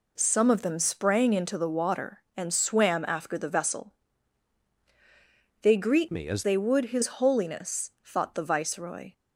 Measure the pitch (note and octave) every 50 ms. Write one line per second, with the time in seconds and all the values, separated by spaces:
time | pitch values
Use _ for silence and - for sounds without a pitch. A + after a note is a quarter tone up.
0 | _ _ _ - - - - A3 A3+ B3+ A#3 F#3+ - F3+ D#3+ E3 - - - _
1 | - G3+ G3+ A3+ B3+ B3 G#3+ F#3 F3+ F3+ G#3+ D#3+ E3 E3 D#3+ D#3+ E3 F3+ F#3 -
2 | B2 - - _ _ _ _ - F3+ E3+ - - - - A3 A3 G#3+ F#3+ E3+ E3
3 | D#3+ - E3+ D#3+ - - F3 E3 - D3 F3 E3 D#3+ - - - - - _ _
4 | _ _ _ _ _ _ _ _ _ _ _ _ _ _ _ _ _ _ _ _
5 | _ _ _ _ _ _ _ _ _ _ _ _ - G#3 A3 G3 F3+ G#3+ C4+ E4
6 | E4 E4 - E2+ D2+ D2+ G2+ G#2 - G3+ G3 G3 G3+ A3+ C4 C#4 - - B3 B3
7 | A#3 - - - B3+ C4+ C4+ A#3+ F#3 D#3+ D#3+ - F#3 - - - - - _ _
8 | _ - - F#3 - - _ E3+ D#3+ D3 D#3+ D3+ D#3 - - - E3+ F3 - -
9 | - F#3+ _ _ _ _ _